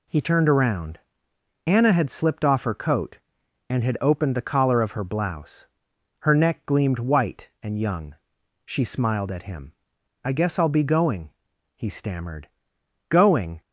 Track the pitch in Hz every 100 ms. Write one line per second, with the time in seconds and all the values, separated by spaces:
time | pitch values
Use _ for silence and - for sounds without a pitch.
0 | _ 151 - 170 156 139 127 95 80 80
1 | _ _ _ _ _ _ - 202 233 175
2 | 147 - 160 - 147 135 120 107 - 123
3 | 80 - _ _ _ _ _ 127 120 120
4 | 143 151 143 123 - 139 131 120 110 -
5 | 92 104 101 80 73 - - _ _ _
6 | _ _ 156 147 165 160 - 143 139 123
7 | 123 143 104 - - _ 107 104 107 87
8 | 76 76 _ _ _ _ - - 120 -
9 | 117 107 98 90 101 82 69 _ _ _
10 | _ _ 135 135 170 - 165 151 143 156
11 | 170 95 78 _ _ _ _ _ 110 -
12 | 107 87 85 78 73 _ _ _ _ _
13 | _ 165 208 147 85 82 _